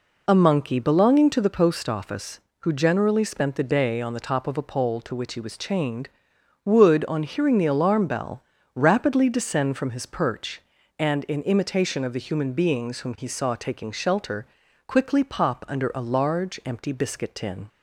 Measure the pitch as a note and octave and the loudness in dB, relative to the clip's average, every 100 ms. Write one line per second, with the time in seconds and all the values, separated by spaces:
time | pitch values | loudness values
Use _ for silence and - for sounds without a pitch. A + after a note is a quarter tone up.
0 | _ _ - F#3+ E3+ D3 - B2+ A#2 D#3 | _ _ 4 6 6 4 0 -2 2 4
1 | G#3+ C#4+ D4 C4 G3+ - E3+ E3 - G#2+ | 6 6 4 4 -2 2 2 2 -6 -6
2 | - G#2 - - _ _ F3 C#3 D#3+ F3+ | -6 -10 -10 -16 _ _ -4 0 2 2
3 | G#3 G#3+ G#3+ - C#3 C3+ C3 C#3+ B2+ A#2 | 2 0 -2 -2 -4 -2 0 0 0 -2
4 | A#2+ A#2 - C3 D3+ C#3 C#3 C#3 B2 A2+ | -4 -8 -4 -4 -2 -6 -6 -2 -2 -2
5 | - B2 B2 A#2+ A2 - - G3 C3+ A#2 | -6 -8 -6 -8 -10 -12 -4 -2 -2 -6
6 | - _ _ _ _ _ G3+ A3+ F#3+ D#3 | -12 _ _ _ _ _ 2 8 8 6
7 | - D#3+ D3+ - D4 A3+ D#3+ C#3 F3 G#3+ | 0 -4 -4 -2 2 2 2 2 2 2
8 | E3+ A#2 - - _ _ _ B2+ D3 A3+ | 0 -4 -6 -12 _ _ _ 2 4 4
9 | D4 C4 C4 A#3+ - D#3 C#3 C3+ C3 A#2+ | 2 2 2 0 -2 0 0 -2 -6 -6
10 | - - D3+ G#2+ - - _ _ _ - | -12 -2 -2 -2 -12 -14 _ _ _ -4
11 | D3+ C#3+ - D3 D#3 G3 F3+ F#3+ F#3 - | 0 0 -2 -4 2 2 2 0 0 -2
12 | B2+ B2 - D#3 C3+ B2+ F3 B2+ A#2+ B2+ | -4 -6 -4 -2 -2 0 0 0 -4 -8
13 | B2+ A#2 B2+ - C3 A#2 - B2 A2 G#2 | -8 -8 -10 -4 -4 -4 -6 -8 -8 -4
14 | F3+ G3 - G#2 - _ _ _ - C4 | -2 -2 -2 -8 -8 _ _ _ 0 0
15 | C4 C#4 C#4 - D#3 B2 - C#3 B2+ C3+ | 2 0 0 0 -2 -2 -6 -4 -4 -4
16 | A#2+ C3 C#3+ E3+ F#3 - - A#2+ - B2+ | -2 0 0 -2 -6 -8 -10 -8 -8 -4
17 | C3 - A#2 - G#2+ G2 G2+ _ | -6 -4 -10 -6 -8 -8 -14 _